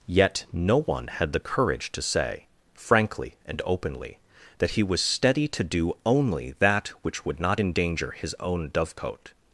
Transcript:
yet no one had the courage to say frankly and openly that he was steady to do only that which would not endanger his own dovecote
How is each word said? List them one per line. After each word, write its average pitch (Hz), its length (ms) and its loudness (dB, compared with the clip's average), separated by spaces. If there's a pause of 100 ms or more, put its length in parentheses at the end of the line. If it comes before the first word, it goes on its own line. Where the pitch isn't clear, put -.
yet 92 440 2
no 92 300 2
one 143 260 -4
had - 240 -2
the - 80 0
courage - 520 -2
to 78 100 -8
say - 460 -2 (260)
frankly - 640 2 (100)
and 76 200 -8
openly 69 520 -4 (400)
that - 140 2
he 110 120 2
was 92 180 0
steady 139 460 2
to - 160 -4
do 82 300 0 (120)
only 104 540 2
that 101 300 2 (120)
which - 240 -6
would 78 140 -4
not 92 220 0
endanger 87 520 0
his - 280 -8
own 87 300 -2
dovecote - 600 -4 (220)